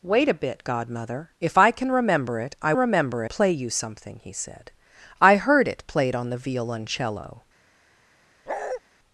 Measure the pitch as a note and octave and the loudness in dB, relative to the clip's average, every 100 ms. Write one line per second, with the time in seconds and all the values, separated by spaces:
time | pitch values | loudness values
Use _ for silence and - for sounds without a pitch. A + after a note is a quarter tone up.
0 | F3 A3 D4 F3 C#3 - - A#2+ A#2 A#2 | 2 2 2 0 -4 -6 -6 -6 -4 -8
1 | A2+ B2 E3 _ E3 F#3+ G#3 A#3 C4 B3+ | -8 -10 -10 _ 0 6 4 4 -2 0
2 | A3+ D#3+ B2 A#2 B2 - D#3 D#3 B3 F#3 | 2 0 0 -4 -6 -4 0 0 2 0
3 | C3+ A#2+ A2+ - G3 D#3 B2 - A2+ G#2 | 0 -4 -6 0 0 0 -4 -6 -8 -12
4 | G#2 G#2 F#2+ - - - - _ _ - | -18 -16 -14 -12 -12 -16 -20 _ _ -20
5 | - - F#3 G3+ G#3+ C#4+ G#3 - - D#3+ | -20 6 6 8 6 4 4 -2 -4 0
6 | C3 B2 A#2+ B2 C3 B2 A#2 A#2 A2 - | 0 0 -4 -6 -4 -4 -4 -6 -8 -4
7 | A#2+ G2+ - - _ _ _ _ _ _ | -4 -6 -12 -18 _ _ _ _ _ _
8 | _ _ _ _ - - - B4+ _ _ | _ _ _ _ -10 -8 -6 -10 _ _
9 | _ | _